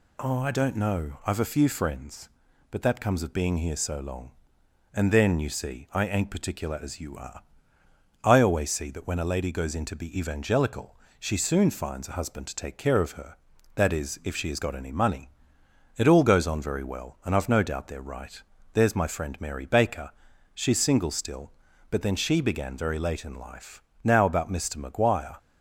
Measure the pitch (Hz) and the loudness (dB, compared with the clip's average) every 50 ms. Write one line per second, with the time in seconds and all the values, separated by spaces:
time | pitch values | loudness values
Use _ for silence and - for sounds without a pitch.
0 | _ _ _ - - 131 131 127 131 139 123 127 135 135 - 107 104 107 101 87 | _ _ _ -6 -2 -2 0 0 0 0 0 2 0 2 2 0 2 2 2 0
1 | 78 73 71 - - - 104 107 113 - - 147 147 135 - - 95 80 71 65 | -2 -4 -8 -6 -2 -2 0 0 0 0 4 4 4 4 4 0 -2 -2 -2 -4
2 | 67 73 - - - _ _ _ _ _ _ _ _ _ - 101 - 123 120 - | -10 -14 -16 -18 -20 _ _ _ _ _ _ _ _ _ -10 -2 0 0 0 0
3 | - 107 95 82 85 78 _ 92 90 90 90 82 80 85 76 - - - 76 71 | 0 0 0 0 -2 -4 _ -2 0 0 0 0 0 -2 -2 -2 -4 -4 -6 -6
4 | 67 69 64 64 62 64 _ - _ _ _ _ _ _ _ _ _ _ - 107 | -8 -8 -10 -12 -14 -16 _ -20 _ _ _ _ _ _ _ _ _ _ -2 2
5 | 101 98 104 110 107 101 90 78 76 71 - - - 71 64 62 73 _ - 95 | 2 6 6 6 6 6 4 2 0 -4 -6 -6 -8 -8 -10 -12 -14 _ -2 -2
6 | 101 95 98 101 98 98 - - - 95 85 - 87 78 78 73 73 71 - - | -2 0 0 -2 -2 -2 -4 -8 -6 -8 -8 -6 -6 -6 -6 -6 -8 -10 -10 -10
7 | 80 71 69 65 64 60 - - _ _ _ _ _ _ _ _ _ _ _ _ | -12 -12 -12 -12 -14 -14 -16 -18 _ _ _ _ _ _ _ _ _ _ _ _
8 | _ _ _ _ - 107 117 131 123 101 85 78 76 - - - 78 73 73 85 | _ _ _ _ 6 8 8 8 8 6 4 2 0 -4 -4 -6 -6 -8 -10 -8
9 | - - 90 87 82 87 90 92 92 92 82 90 82 78 73 82 78 - - 76 | -4 -4 -2 -2 0 0 0 0 0 -2 -2 -2 -4 -2 -2 -4 -6 -6 -8 -10
10 | 85 82 - 95 80 80 73 73 71 - 110 135 143 - - - - - _ _ | -10 -6 -6 -4 -4 -4 -6 -6 -2 2 2 2 2 2 -2 -8 -14 -14 _ _
11 | _ _ _ _ - - 110 - - - 165 185 208 156 - - - 71 67 67 | _ _ _ _ -6 -4 -2 -2 0 2 4 4 4 4 2 0 -6 -6 -6 -8
12 | 65 - - 90 78 - - 71 67 - - - - 71 - - - 143 135 104 | -10 -8 -6 -6 -6 -6 -8 -12 -12 -10 -10 -8 -8 -10 -10 -2 0 4 4 4
13 | 85 - - - 67 64 - _ _ _ - - - - - - 101 95 85 78 | 2 2 -4 -14 -16 -18 -20 _ _ _ -20 -20 -20 -12 0 2 2 2 2 0
14 | 71 71 - - - 95 - - - 82 73 - - 73 67 65 65 65 67 87 | -2 -6 -10 -8 -8 -6 -6 -4 -4 -4 -4 -4 -4 -6 -6 -6 -10 -8 -2 0
15 | 113 110 82 67 - - _ _ - _ _ _ _ _ _ _ _ _ _ - | 0 0 0 -2 -10 -18 _ _ -20 _ _ _ _ _ _ _ _ _ _ 2
16 | 113 143 170 170 147 117 101 90 78 82 78 76 67 71 69 69 67 65 65 64 | 4 6 6 6 8 6 6 4 4 0 -2 -2 -4 -4 -6 -6 -8 -8 -10 -12
17 | 64 64 - _ _ 92 95 98 - - 117 110 92 - 71 67 - - 69 67 | -12 -16 -18 _ _ 0 0 0 2 4 2 2 2 0 -4 -8 -8 -10 -12 -12
18 | 65 67 65 64 67 - - - - _ - - - - - 110 113 87 - 95 | -10 -12 -12 -12 -12 -14 -16 -20 -20 _ -20 -20 -20 -2 2 4 4 4 4 0
19 | 82 78 - - 82 73 67 - 80 73 69 65 67 - - 120 117 - - - | -2 -2 -2 -6 -6 -8 -6 -8 -8 -8 -8 -8 -4 2 4 4 4 2 -2 -12
20 | 73 - _ _ - - - _ _ _ _ - - 131 120 - - - 139 117 | -12 -14 _ _ -20 -20 -20 _ _ _ _ -4 0 0 0 2 2 2 2 2
21 | 87 76 - - - - 69 65 73 - - _ _ _ _ _ - - - 92 | 2 0 -4 -6 -8 -8 -12 -12 -12 -16 -20 _ _ _ _ _ -8 -4 -4 -2
22 | - 104 95 - - - 151 170 139 120 82 76 69 65 65 65 82 80 78 80 | 0 0 0 0 0 0 0 2 2 0 -2 -2 -6 -8 -6 -4 -2 -2 -2 0
23 | 82 85 80 - - 69 65 62 62 60 64 - - - - - _ _ _ - | -2 -2 -2 -4 -8 -12 -12 -12 -14 -14 -16 -18 -18 -20 -20 -20 _ _ _ -4
24 | - 113 117 113 101 92 82 87 78 - 92 82 - - - 78 69 65 - - | 2 6 6 6 6 6 4 0 0 0 -4 -4 -4 -6 -8 -8 -10 -10 -2 2
25 | 107 117 107 80 69 - - - _ _ _ _ | 2 2 2 2 -2 -8 -16 -18 _ _ _ _